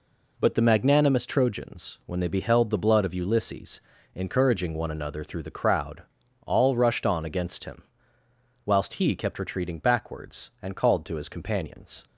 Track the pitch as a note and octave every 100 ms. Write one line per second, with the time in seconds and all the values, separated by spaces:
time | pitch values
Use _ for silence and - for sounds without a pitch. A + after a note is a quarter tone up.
0 | _ _ _ _ A#2 - A#2 A2 B2 D3
1 | D3 C3 - - B2 G2 - F2 - -
2 | - F2+ F2 F#2 A2+ A#2+ A#2 G2+ G#2 G#2+
3 | F#2+ F2+ F2+ A2+ - - - - _ _
4 | _ - F#2 B2+ C3+ G#2+ F2 D#2+ D#2+ D#2
5 | D2 D2+ D2+ E2+ D2 - A2 F2+ D2+ D2+
6 | - _ _ _ - G2+ C3 A#2+ A#2+ -
7 | A2+ E2+ D#2 F2+ F2 - - - _ _
8 | _ _ _ _ _ _ - G2 - -
9 | F3+ F#2 G2+ - F#2+ G2 F2 E2 B2 A#2+
10 | - - - - - _ F#2+ - B2 F#2
11 | D2+ D#2 D2+ F2 D2+ G#2 D#2+ - - -
12 | _